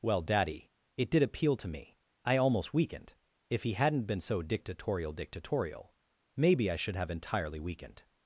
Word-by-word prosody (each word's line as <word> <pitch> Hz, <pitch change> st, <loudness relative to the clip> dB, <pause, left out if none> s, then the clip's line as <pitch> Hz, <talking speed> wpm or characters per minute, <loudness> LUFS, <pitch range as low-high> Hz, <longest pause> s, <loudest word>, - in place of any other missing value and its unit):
Well, 105 Hz, -6 st, +2 dB
Daddy, -, -, 0 dB, 0.3 s
it 125 Hz, -, 0 dB
did 160 Hz, -, +6 dB
appeal 145 Hz, +1 st, +3 dB
to 105 Hz, -, -8 dB
me! 80 Hz, -, -11 dB, 0.3 s
I 125 Hz, +1 st, +5 dB
almost 130 Hz, -5 st, +3 dB
weakened; 160 Hz, +2 st, -1 dB, 0.4 s
if 120 Hz, -, 0 dB
he 115 Hz, -, -1 dB
hadn't 140 Hz, -1 st, +2 dB
been 105 Hz, -4 st, -1 dB
so 100 Hz, +2 st, +2 dB
dictatorial 80 Hz, 0 st, -4 dB
dictatorial, -, -, -5 dB, 0.4 s
maybe 135 Hz, -, +5 dB
I -, -, -1 dB
should 95 Hz, +5 st, -2 dB
have 90 Hz, -2 st, -3 dB
entirely 80 Hz, -2 st, -3 dB
weakened. 85 Hz, +1 st, -10 dB
110 Hz, 165 wpm, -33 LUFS, 85-130 Hz, 0.4 s, did